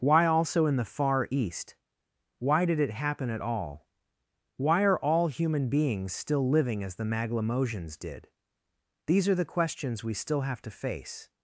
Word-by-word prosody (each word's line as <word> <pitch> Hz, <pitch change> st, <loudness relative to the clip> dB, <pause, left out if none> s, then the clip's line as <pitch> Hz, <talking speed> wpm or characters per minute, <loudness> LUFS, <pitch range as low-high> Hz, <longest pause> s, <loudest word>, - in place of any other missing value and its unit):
Why 155 Hz, +5 st, +6 dB
also 165 Hz, 0 st, +3 dB
in 145 Hz, -3 st, +2 dB
the 120 Hz, -, 0 dB
Far 135 Hz, +2 st, 0 dB
East? 120 Hz, -11 st, -3 dB, 0.6 s
Why 150 Hz, +7 st, +3 dB
did 170 Hz, -3 st, +1 dB
it 145 Hz, -, +2 dB
happen 140 Hz, +3 st, -3 dB
at 110 Hz, -1 st, -4 dB
all? 90 Hz, -11 st, -5 dB, 0.7 s
Why 160 Hz, +7 st, +3 dB
are 200 Hz, -2 st, +5 dB
all 165 Hz, +3 st, +2 dB
human 150 Hz, -2 st, -1 dB
beings 115 Hz, -10 st, 0 dB
still 140 Hz, -3 st, 0 dB
living 125 Hz, -8 st, +2 dB
as 95 Hz, -2 st, -7 dB
the 110 Hz, -, -5 dB
Maglemosians 115 Hz, -, -2 dB
did? -, -, -10 dB, 0.8 s
These 190 Hz, +4 st, +3 dB
are 195 Hz, -, +5 dB
the 180 Hz, -1 st, +1 dB
questions 150 Hz, -8 st, -2 dB
we 115 Hz, -1 st, -4 dB
still 150 Hz, +7 st, -1 dB
have 135 Hz, -4 st, -4 dB
to 110 Hz, -, -9 dB
face. -, -, -7 dB
135 Hz, 170 wpm, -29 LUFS, 115-155 Hz, 0.8 s, Why